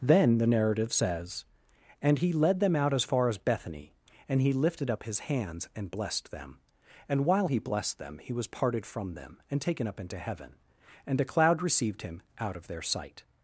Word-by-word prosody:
Then 125 -4 +7
the 115 - +3
narrative 110 -1 +3
says: 85 0 0 0.6
"And 145 0 +4
he 175 0 +1
led 160 +4 +4
them 195 -4 +4
out 145 -1 +2
as 130 -4 +3
far 125 -2 +2
as 110 - -2
Bethany; 85 -10 -4 0.3
and 135 0 +2
he 135 +1 +4
lifted 145 +1 0
up 110 -3 -2
his 110 -2 -2
hands 100 - -4
and 100 -5 -7
blessed - - -4
them, 65 -1 -13 0.5
and 140 0 +1
while 185 +2 +4
he 130 - +1
blessed 105 -2 -2
them 75 +2 -12
he - - -10
was 120 -3 -3
parted 120 -5 -1
from 95 -6 -7
them - - -15
and 140 - 0
taken 140 -6 -2
up 100 - -9
into 90 -2 -8
heaven; - - -9 0.5
and 135 0 -1
a 140 - +3
cloud 160 +3 +4
received 115 - +1
him 85 +2 -10 0.2
out 105 -5 -4
of 85 - -13
their 80 -1 -8
sight. - - -3
120 Hz, 205 wpm, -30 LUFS, 100-145 Hz, 0.6 s, Then